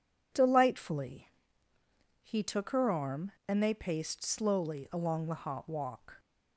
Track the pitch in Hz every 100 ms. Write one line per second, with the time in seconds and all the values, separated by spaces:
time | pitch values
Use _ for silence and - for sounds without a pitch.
0 | _ _ _ - 254 262 254 - - 151
1 | 127 127 - _ _ _ _ _ _ _
2 | _ _ - 220 - 208 196 262 254 165
3 | 135 139 196 _ - 202 214 214 - 160
4 | 160 - - - 214 196 156 147 135 175
5 | 170 160 160 160 156 135 - 156 131 117
6 | - - _ _ _